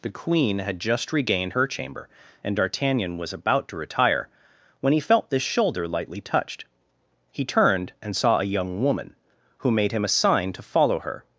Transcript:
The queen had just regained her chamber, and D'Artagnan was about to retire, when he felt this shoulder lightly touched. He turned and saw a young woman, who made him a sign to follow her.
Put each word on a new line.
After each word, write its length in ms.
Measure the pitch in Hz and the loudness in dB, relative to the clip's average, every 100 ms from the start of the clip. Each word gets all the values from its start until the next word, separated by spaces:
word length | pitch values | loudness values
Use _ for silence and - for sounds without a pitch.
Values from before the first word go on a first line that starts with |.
The 80 | 107 | -6
queen 500 | - - 170 123 98 | -6 0 2 2 0
had 200 | 98 92 | -4 -4
just 340 | 110 117 - | 0 -2 0
regained 400 | 156 110 95 92 | -2 0 0 0
her 160 | 123 131 | 0 -2
chamber, 420 | - 131 135 120 - - _ | -4 -8 -12 -16 -20 -20 _
and 120 | - | -2
D'Artagnan 640 | 104 95 - 135 131 92 87 | 0 0 0 0 2 0 -4
was 160 | 85 | -6
about 340 | 87 107 135 - | -4 0 0 0
to 80 | 87 | -10
retire, 520 | 76 - 123 71 - _ _ _ _ _ | -6 2 2 2 -4 _ _ _ _ _
when 120 | 135 | 0
he 60 | 151 | 0
felt 320 | - 226 - | 4 2 4
this 120 | 135 | -2
shoulder 440 | - - 202 92 85 | 0 0 0 -2 -4
lightly 340 | 85 87 92 | -4 -4 -10
touched. 440 | - 151 - - - _ _ _ _ _ _ | -2 -2 -2 -14 -18 _ _ _ _ _ _
He 140 | - | -8
turned 480 | 131 220 165 95 90 _ | 0 4 4 2 -4 _
and 140 | 104 | -8
saw 240 | 98 - 87 | 0 2 2
a 140 | 98 | 2
young 300 | 98 92 92 | 0 -2 0
woman, 320 | 135 101 - - _ _ _ _ | 0 0 -6 -18 _ _ _ _
who 120 | 127 | 0
made 220 | 110 104 | 2 2
him 120 | 110 | 0
a 40 | 104 | -2
sign 440 | - 208 127 92 | 0 2 2 -2
to 100 | - | -6
follow 360 | - 170 139 85 | -2 2 2 2
her. 260 | - - _ | -4 -10 _